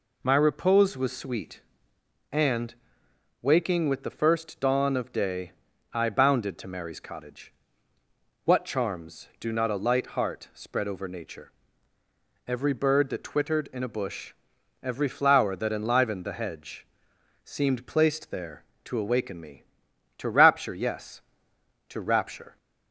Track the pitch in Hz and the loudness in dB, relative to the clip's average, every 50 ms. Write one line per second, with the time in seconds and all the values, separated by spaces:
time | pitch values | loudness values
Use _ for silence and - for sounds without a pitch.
0 | _ _ _ _ _ 131 135 143 151 151 143 - - 185 190 202 202 185 - 131 | _ _ _ _ _ 2 4 4 4 2 2 2 2 4 6 6 6 4 2 -4
1 | 131 120 - - - 135 127 110 80 - - - _ _ _ _ _ _ _ _ | -4 -4 -4 -6 -6 -4 -4 -4 -4 -8 -16 -20 _ _ _ _ _ _ _ _
2 | _ _ _ _ _ _ - 151 156 139 120 117 120 117 - _ _ _ _ _ | _ _ _ _ _ _ -2 0 0 2 0 -2 -4 -6 -10 _ _ _ _ _
3 | _ _ _ _ _ _ _ _ - 131 151 170 165 - 175 175 165 143 135 131 | _ _ _ _ _ _ _ _ 2 4 4 4 4 2 0 0 2 0 0 -2
4 | - 117 - - 147 156 170 160 - - - _ - 135 135 139 139 139 135 131 | -4 -10 -4 2 2 2 2 2 -2 -16 -8 _ 0 2 2 2 2 0 0 -2
5 | 120 - - 117 101 95 92 92 92 87 - _ _ _ _ _ _ _ - 117 | -4 -4 -2 -2 -2 0 -2 -4 -6 -8 -14 _ _ _ _ _ _ _ -2 -2
6 | 117 117 98 135 131 139 139 127 98 101 85 - - 98 92 92 85 82 80 - | -2 0 4 4 6 6 4 2 0 -4 -6 -6 -10 -10 -8 -6 -6 -8 -10 -12
7 | - - 87 80 76 73 73 - - - _ _ _ _ _ _ _ _ _ _ | -12 -12 -12 -12 -12 -14 -18 -20 -20 -20 _ _ _ _ _ _ _ _ _ _
8 | _ _ _ _ _ _ _ _ _ 156 180 - - - - 135 123 107 92 85 | _ _ _ _ _ _ _ _ _ 4 4 4 2 -4 -2 -2 -2 -2 -2 -6
9 | 82 80 - - - - _ _ - 113 113 113 113 110 104 98 101 117 123 127 | -10 -14 -16 -18 -20 -20 _ _ -6 -4 -2 -2 0 0 -2 -2 0 0 0 0
10 | 123 - - 131 113 95 80 - - - _ - - - - 117 104 101 98 90 | -2 -4 -4 -2 -2 -2 -4 -8 -14 -20 _ -20 -20 -6 -4 -4 -4 -4 -4 -6
11 | 98 90 92 90 80 - - - 76 - _ _ _ _ _ _ _ _ _ _ | -8 -8 -8 -10 -12 -12 -16 -16 -16 -20 _ _ _ _ _ _ _ _ _ _
12 | _ _ _ _ _ _ _ _ _ - 127 120 135 143 139 113 135 135 135 143 | _ _ _ _ _ _ _ _ _ -6 -4 -2 0 -2 0 0 2 2 4 2
13 | 139 120 123 110 - - - 151 139 - 156 156 143 - - 123 131 120 104 110 | 2 0 -2 -8 -8 -4 -2 -2 -2 0 -2 -4 -4 -6 -8 -6 -6 -6 -4 -4
14 | 101 92 - - - - - _ _ _ _ _ _ _ _ _ - 127 120 123 | -4 -4 -6 -10 -14 -16 -20 _ _ _ _ _ _ _ _ _ -8 -8 -2 -2
15 | 147 131 - - 143 139 143 131 110 98 95 90 107 107 107 107 107 117 120 127 | -2 -4 -2 0 4 4 6 6 4 2 0 -2 -2 -2 -2 -2 0 2 2 2
16 | 131 110 104 92 85 98 95 - 117 98 82 78 - - - - - _ _ _ | 2 2 -2 -4 -6 -8 -6 -6 -6 -6 -6 -10 -14 -18 -18 -18 -20 _ _ _
17 | _ _ _ _ _ _ _ _ _ - - - 143 139 131 113 - - - 156 | _ _ _ _ _ _ _ _ _ -16 -4 0 0 0 0 -2 -4 -2 2 4
18 | 160 156 151 - - _ - 92 87 82 78 - _ _ _ _ _ - 131 117 | 4 4 2 -2 -10 _ -8 -8 -8 -8 -12 -16 _ _ _ _ _ -6 -4 -4
19 | 104 104 120 127 127 - 123 85 82 76 71 69 _ _ _ _ _ _ _ _ | 0 0 0 0 0 -4 -12 -12 -12 -14 -16 -18 _ _ _ _ _ _ _ _
20 | _ _ _ - - 120 107 135 151 160 - - - 113 92 90 120 120 90 - | _ _ _ -8 -6 0 8 8 8 8 8 4 -8 -8 -6 -2 -2 -4 -4 -4
21 | - - - - _ _ _ _ _ _ _ _ _ _ _ _ _ _ - 113 | -12 -18 -20 -20 _ _ _ _ _ _ _ _ _ _ _ _ _ _ -10 -8
22 | 92 95 113 110 - - - - 98 - - _ _ _ _ _ _ _ | 0 2 2 2 0 -2 -12 -16 -16 -18 -20 _ _ _ _ _ _ _